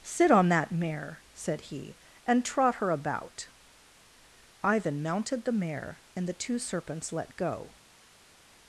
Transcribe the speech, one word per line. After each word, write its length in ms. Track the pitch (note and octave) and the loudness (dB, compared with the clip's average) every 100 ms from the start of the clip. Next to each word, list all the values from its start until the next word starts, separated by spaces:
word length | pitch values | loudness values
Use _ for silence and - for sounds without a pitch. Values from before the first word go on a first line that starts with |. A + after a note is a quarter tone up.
Sit 280 | - - E4+ | -10 4 8
on 180 | A3 F3+ | 8 8
that 220 | E3+ D3 | 4 2
mare," 500 | E3 E3+ D3+ D3+ D#3+ - | -2 -2 -4 -8 -14 -20
said 260 | - - D3+ | -8 -6 -4
he," 380 | - C#3+ - - - - - | -6 -12 -12 -18 -20 -8 2
and 180 | B3 | 2
trot 300 | B3 - C4 | 2 4 4
her 140 | A#3+ G3 | 4 0
about!" 600 | D3+ D3+ C3 - - - - - - - - - - - - - - | 0 0 -4 -6 -14 -18 -20 -20 -20 -20 -20 -20 -20 -20 -20 -20 -2
Ivan 400 | F#3+ A3 F3+ C#3+ | 2 2 0 -2
mounted 400 | D#3+ F3+ A3 C4 | -2 -2 -2 -4
the 80 | B3+ | -2
mare, 520 | A3+ E3+ D3 - - - | -2 -2 -4 -8 -14 -12
and 100 | - | -6
the 80 | F3+ | -4
two 240 | F3+ - A#3+ | -4 -4 -4
serpents 540 | - F3 - D#3 - | -4 -6 -6 -8 -6
let 240 | D#3+ - | -8 -8
go. 400 | - E3 A2 - - - - - - - - - - | -4 -4 -4 -10 -18 -20 -20 -20 -20 -20 -20 -20 -20